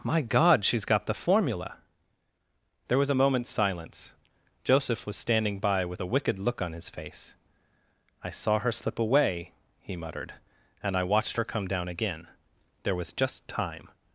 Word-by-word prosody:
My 165 0 +2
God, 140 - +5
she's 110 -3 +3
got - - +2
the - - 0
formula!" - - +1 1.1
There 125 - +3
was 140 +1 +3
a 130 -1 +3
moment's 130 -3 +3
silence. 95 -6 -2 0.5
Joseph 130 -3 +2
was 105 - -3
standing 110 -4 +1
by 100 -2 +1
with 90 +1 -7
a 90 - -3
wicked 125 -3 0
look 120 +3 -2
on 90 -2 -2
his 80 0 -7
face. - - -10 0.9
"I - - -5
saw 110 0 +1
her 125 - +1
slip - - -1
away," 115 - +2 0.3
he 90 - -7
muttered, 80 -1 -8 0.5
"and 100 -2 -2
I 90 - +2
watched 105 +5 +1
her 115 -1 0
come 105 -4 -3
down 90 -2 -2
again. 85 -2 -4 0.5
There 95 - 0
was 90 -1 -4
just - - -1
time." - - -5
105 Hz, 170 wpm, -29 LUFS, 90-120 Hz, 1.1 s, God